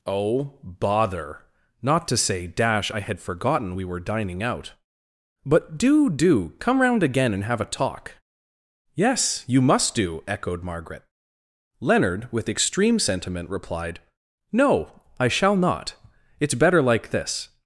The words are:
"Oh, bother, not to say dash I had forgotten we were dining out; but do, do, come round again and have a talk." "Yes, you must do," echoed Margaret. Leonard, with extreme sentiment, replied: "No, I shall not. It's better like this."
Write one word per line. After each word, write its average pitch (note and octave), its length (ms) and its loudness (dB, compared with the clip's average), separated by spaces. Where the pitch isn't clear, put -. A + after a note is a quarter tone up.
"Oh, G#2+ 580 -2
bother, F2+ 800 -2
not D#3 240 0
to B2 100 0
say F2+ 300 -2
dash A2 420 0
I G#2+ 140 -6
had F#2+ 180 -6
forgotten G2 560 -4
we F#2 120 -6
were F2+ 140 -6
dining G2 440 -4
out; A2 300 -6
but D#3 340 0
do, C#4+ 320 4
do, C3 480 2
come C4 220 2
round A#3+ 220 4
again B2+ 300 2
and G2 120 -2
have A#2 160 -2
a - 100 -4
talk." - 420 -6
"Yes, - 540 0
you B2+ 120 4
must D3 360 4
do," E2+ 320 -2
echoed F2+ 360 -6
Margaret. E2 400 -12
Leonard, A#2+ 520 0
with A#2 180 -2
extreme G#3 500 0
sentiment, F2 500 -4
replied: E2+ 500 -8
"No, A3 500 2
I B2+ 100 2
shall G3 260 2
not. F3 400 0
It's D3 160 0
better D3+ 280 4
like A#2+ 260 2
this." - 400 -4